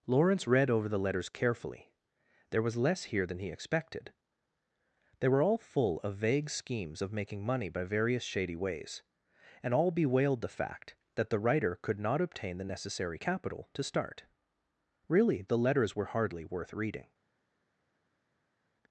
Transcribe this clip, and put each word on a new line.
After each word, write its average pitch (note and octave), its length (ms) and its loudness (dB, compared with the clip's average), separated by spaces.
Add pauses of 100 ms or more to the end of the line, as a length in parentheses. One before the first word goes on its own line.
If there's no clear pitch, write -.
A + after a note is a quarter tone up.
Lawrence E3+ 400 4
read B2+ 240 4
over G#2+ 180 2
the G#2 100 0
letters F#2+ 300 0
carefully, - 640 -4 (560)
there A2 140 2
was A2+ 120 -2
less C#3+ 300 0
here F#2+ 220 0
than F2 100 -6
he F#2+ 120 -6
expected. - 640 -4 (1080)
They C#3 80 4
were C3+ 160 6
all G#3+ 160 4
full G#2+ 400 2
of G2+ 160 -4
vague B2+ 340 2
schemes F#2+ 540 -6
of G2 100 -4
making G2+ 320 -6
money A#2+ 240 -2
by F2+ 140 -4
various A2 400 0
shady F2 320 -4
ways, E2+ 480 -6 (580)
and B2 140 0
all F3 160 2
bewailed C3+ 500 4
the G2 60 -6
fact - 480 -6 (180)
that - 160 0
the A2 100 0
writer A2+ 400 2
could G#2 200 -2
not A2 200 0
obtain G#2+ 380 -6
the F#2+ 80 -6
necessary F#2 540 -6
capital - 580 -6
to - 80 -4
start. - 400 -6 (840)
Really F3+ 340 4
the A#2 160 0
letters B2 380 2
were G2+ 200 -2
hardly F#2 280 0
worth E2+ 280 -6
reading. G2+ 360 -6 (1800)